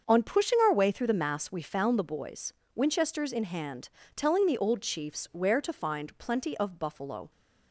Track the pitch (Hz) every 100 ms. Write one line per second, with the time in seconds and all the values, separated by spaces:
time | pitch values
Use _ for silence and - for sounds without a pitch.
0 | - 233 226 403 403 466 440 240 196 -
1 | 240 208 147 147 - 185 147 196 214 240
2 | 160 151 127 - - _ _ - 294 320
3 | 320 - 294 240 196 170 147 127 - -
4 | - - 294 370 381 269 202 233 - -
5 | 151 - - 175 185 247 285 - 160 151
6 | 151 _ - 247 302 - 202 175 151 -
7 | 139 107 87 _ _ _ _